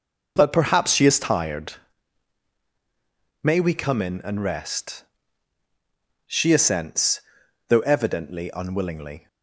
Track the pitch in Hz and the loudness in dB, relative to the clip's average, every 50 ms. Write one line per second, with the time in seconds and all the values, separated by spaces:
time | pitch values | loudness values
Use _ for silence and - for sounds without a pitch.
0 | _ _ _ _ _ _ _ - 147 143 - 170 151 - - 175 - - - - | _ _ _ _ _ _ _ 4 4 4 4 0 2 4 2 0 2 0 2 4
1 | 143 143 - - - - 110 87 82 80 76 76 80 - - - _ _ _ _ | 6 4 4 4 0 0 0 0 0 -4 -6 -6 -8 -12 -16 -18 _ _ _ _
2 | _ _ _ _ _ _ _ _ _ _ _ _ _ _ _ _ _ _ _ _ | _ _ _ _ _ _ _ _ _ _ _ _ _ _ _ _ _ _ _ _
3 | _ _ _ _ _ _ _ _ - 147 160 180 175 175 165 - - 143 135 110 | _ _ _ _ _ _ _ _ 0 0 2 2 2 0 -2 0 -2 -2 0 0
4 | 95 90 90 95 - 101 104 104 101 95 82 78 - - - - - - - - | -2 -2 -4 -6 -6 -6 -6 -4 -2 -4 -4 -4 -8 -8 -10 -10 -10 -12 -18 -18
5 | _ _ _ _ _ _ _ _ _ _ _ _ _ _ _ _ _ _ _ _ | _ _ _ _ _ _ _ _ _ _ _ _ _ _ _ _ _ _ _ _
6 | _ _ _ _ _ _ - - - 165 160 147 - - 98 85 82 - - - | _ _ _ _ _ _ -6 0 4 4 4 4 4 2 0 0 -2 -4 -4 -2
7 | - - - - _ _ _ _ _ _ _ _ _ _ 117 117 - 143 147 139 | -2 -2 -2 -4 _ _ _ _ _ _ _ _ _ _ 2 4 4 2 2 2
8 | 117 98 90 85 80 69 87 85 87 87 - 87 92 92 95 98 92 87 82 78 | 2 -2 -2 -4 -6 -8 -8 -8 -8 -8 -6 -8 -6 -4 -4 -4 -4 -4 -6 -8
9 | 76 73 73 78 _ _ _ _ | -12 -12 -14 -14 _ _ _ _